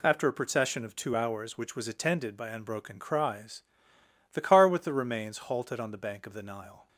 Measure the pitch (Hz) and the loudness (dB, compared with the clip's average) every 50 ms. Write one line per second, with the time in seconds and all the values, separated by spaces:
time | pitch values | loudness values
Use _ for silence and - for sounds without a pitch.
0 | - 165 151 - - 139 - - 131 - - 147 131 - - 139 113 107 - - | 6 4 4 4 2 0 0 0 -4 2 2 2 2 2 -2 -6 -8 -8 -10 -8
1 | - 139 120 113 117 117 113 107 110 110 - - 117 - - 127 110 113 107 - | -4 -2 0 0 0 0 -2 -4 -8 -10 -8 -8 -8 -8 -6 -8 -8 -8 -8 -2
2 | - 160 175 165 127 110 101 101 117 110 110 113 110 110 110 107 - - 113 101 | -2 0 0 0 -2 -6 -8 -8 -10 -8 -8 -10 -6 -6 -6 -6 -8 -10 -16 -14
3 | - - - 151 151 131 104 104 107 110 - - _ _ _ _ _ _ _ _ | -6 -2 0 0 0 0 -2 -6 -12 -16 -18 -18 _ _ _ _ _ _ _ _
4 | _ _ _ _ _ _ - 160 - - 190 190 190 185 180 170 - 165 143 135 | _ _ _ _ _ _ -8 -8 4 8 10 10 10 8 6 2 -2 -2 -2 0
5 | 127 120 120 110 107 110 107 - - - 131 123 123 - 131 117 113 107 107 98 | 0 0 -2 -4 -4 -6 -10 -12 -6 -4 -4 -4 -2 -4 -6 -6 -6 -8 -8 -6
6 | 107 104 101 101 - 107 98 107 101 101 98 98 98 101 101 - - _ _ | -6 -6 -6 -8 -12 -12 -12 -12 -12 -10 -12 -14 -14 -18 -20 -20 -20 _ _